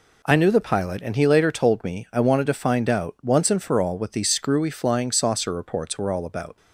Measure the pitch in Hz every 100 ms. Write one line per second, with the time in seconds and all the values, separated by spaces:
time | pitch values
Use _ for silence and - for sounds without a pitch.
0 | _ _ - 151 175 220 - 101 90 92
1 | 120 110 143 151 160 - 123 107 92 92
2 | - 120 120 135 139 139 131 123 113 113
3 | 85 - 120 135 170 202 - 117 90 90
4 | 107 110 101 - - 143 156 - 127 120
5 | 123 - 120 110 - 87 - 90 80 -
6 | 98 92 85 87 78 - _